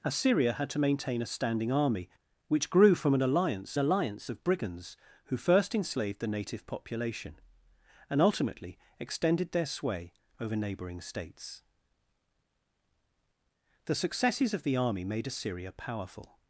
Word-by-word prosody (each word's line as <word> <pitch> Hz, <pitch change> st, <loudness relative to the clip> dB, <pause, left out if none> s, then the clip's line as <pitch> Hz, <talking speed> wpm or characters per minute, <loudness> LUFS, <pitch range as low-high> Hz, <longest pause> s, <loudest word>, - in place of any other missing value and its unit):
Assyria 140 Hz, -, +3 dB
had 145 Hz, +3 st, -4 dB
to 150 Hz, -, -3 dB
maintain 140 Hz, -4 st, +1 dB
a 115 Hz, -, -5 dB
standing 115 Hz, +2 st, -1 dB
army, 130 Hz, -11 st, +1 dB, 0.4 s
which 150 Hz, -1 st, +1 dB
grew 190 Hz, 0 st, +9 dB
from 145 Hz, -4 st, +2 dB
an 135 Hz, -, +3 dB
alliance 130 Hz, -, +1 dB
alliance 140 Hz, -, 0 dB
of -, -, -8 dB
brigands 100 Hz, -, -2 dB, 0.3 s
who 130 Hz, -, -2 dB
first 190 Hz, -, +4 dB
enslaved 105 Hz, -, -2 dB
the 115 Hz, -, -4 dB
native 105 Hz, -2 st, -5 dB
population, 115 Hz, -1 st, -6 dB, 0.7 s
and -, -, +2 dB
ultimately -, -, +1 dB, 0.2 s
extended 170 Hz, +1 st, 0 dB
their 170 Hz, -3 st, +1 dB
sway 100 Hz, -, -4 dB, 0.3 s
over 110 Hz, -1 st, -3 dB
neighbouring 90 Hz, -4 st, -5 dB
States. -, -, -10 dB, 2.2 s
The -, -, 0 dB
successes 245 Hz, -, +1 dB
of 175 Hz, -6 st, -3 dB
the 135 Hz, -3 st, +1 dB
army 115 Hz, -8 st, 0 dB
made 110 Hz, +6 st, -4 dB
Assyria 95 Hz, -8 st, -6 dB
powerful. 100 Hz, 0 st, -10 dB
125 Hz, 135 wpm, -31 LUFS, 105-165 Hz, 2.2 s, grew